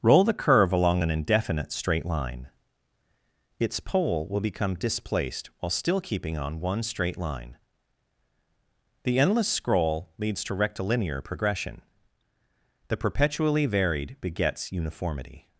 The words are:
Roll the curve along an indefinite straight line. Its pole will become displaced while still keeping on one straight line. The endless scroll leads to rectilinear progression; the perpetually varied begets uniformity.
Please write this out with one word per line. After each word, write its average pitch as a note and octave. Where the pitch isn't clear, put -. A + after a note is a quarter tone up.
Roll D3
the A3
curve A2+
along F2+
an E2
indefinite D#2+
straight -
line. C2
Its -
pole A2+
will G2+
become G2
displaced -
while F2+
still F3+
keeping E2
on D2+
one F#2+
straight F2+
line. B1+
The B2
endless G3+
scroll D#2+
leads G#2+
to G#2
rectilinear G2
progression; F#2
the A2
perpetually D3
varied F#2
begets E2
uniformity. D#2